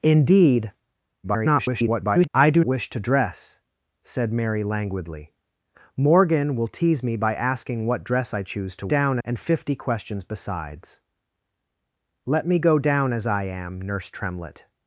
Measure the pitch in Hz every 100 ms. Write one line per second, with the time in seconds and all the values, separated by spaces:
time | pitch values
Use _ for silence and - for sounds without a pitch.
0 | 156 156 135 196 165 123 107 _ _ _
1 | _ _ 95 101 113 147 127 123 110 113
2 | 98 107 180 127 151 156 131 131 - 123
3 | 107 135 101 - - - _ _ _ _
4 | - - 113 117 113 107 104 107 104 95
5 | 82 78 73 _ _ _ _ _ _ -
6 | 143 175 185 156 143 123 113 - 170 151
7 | 123 113 110 107 123 127 - 117 110 117
8 | 82 127 123 104 95 104 95 - 95 143
9 | 143 127 117 117 - 165 - 139 - 113
10 | - 104 - 107 - 87 76 78 - -
11 | _ _ _ _ _ _ _ _ _ _
12 | _ _ - 147 170 175 165 151 147 143
13 | 135 120 107 101 98 92 90 92 95 98
14 | - - 95 90 82 - _ _